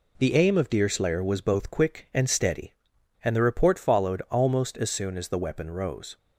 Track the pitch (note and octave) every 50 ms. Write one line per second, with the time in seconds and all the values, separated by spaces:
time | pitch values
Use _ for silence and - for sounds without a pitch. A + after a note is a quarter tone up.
0 | _ _ _ - C3 B2+ A2+ D3 F3 G3 G3+ F3+ C#3 - - G#2+ G2+ G2+ - -
1 | G2 F2 E2 F2 F#2+ F#2+ G2+ F#2 - A2 G2 G2+ - - - - D#3 D#3 _ -
2 | - _ - C#3 B2+ C3 - - C3 F#2 D#2+ - - - _ _ _ _ _ _
3 | _ _ _ _ - B2 A2 A2+ A#2 A#2+ A#2 - - F3+ F#3 - - - A#2 G2+
4 | F#2+ F#2 F#2+ F#2+ - _ - A#2+ C3 C3 C3 C3 B2+ - - - A#2 - - -
5 | G2 F#2+ F#2 F2+ F2 - - F2+ F2+ D#2+ D2 - D#2+ D#2+ E2+ F2+ F#2+ F2 C2 G1+
6 | - - - _ _ _ _